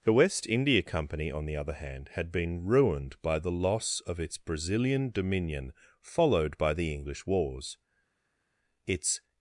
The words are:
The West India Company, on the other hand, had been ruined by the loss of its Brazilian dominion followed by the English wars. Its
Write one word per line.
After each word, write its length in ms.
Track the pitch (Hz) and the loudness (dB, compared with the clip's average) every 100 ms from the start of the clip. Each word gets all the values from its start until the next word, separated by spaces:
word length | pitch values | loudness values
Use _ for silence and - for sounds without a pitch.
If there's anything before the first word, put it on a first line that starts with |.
The 100 | - | 4
West 340 | 113 180 - - | 6 4 2 0
India 340 | 113 143 110 | 0 4 2
Company, 480 | - 82 78 76 78 | 2 -4 -2 -4 -4
on 140 | 73 | -4
the 100 | 76 | -4
other 180 | 73 73 | -4 -4
hand, 360 | 71 71 67 69 | -6 -10 -10 -8
had 180 | - 82 | -6 -2
been 340 | 87 85 85 | -2 -2 -4
ruined 560 | 90 127 127 71 69 - | 4 4 4 2 -6 -6
by 160 | 80 80 | -2 0
the 140 | 85 | 0
loss 480 | 87 92 110 - - - | 0 2 2 -2 -6 -6
of 120 | 85 | -6
its 160 | 80 | -6
Brazilian 760 | - - 80 82 107 127 135 135 | -8 -6 -4 -2 0 0 0 0
dominion 640 | 104 92 95 82 71 65 - - _ | -2 0 0 0 -4 -8 -14 -20 _
followed 560 | - - 165 90 76 76 | -6 2 4 4 2 2
by 160 | 78 | 0
the 180 | 78 80 | 2 -2
English 360 | 73 71 69 - | -2 -6 -8 0
wars. 500 | 95 73 65 - - _ _ _ _ _ _ _ _ _ _ - | 0 0 -4 -12 -16 _ _ _ _ _ _ _ _ _ _ -4
Its 340 | 92 - - _ _ | -2 -2 -4 _ _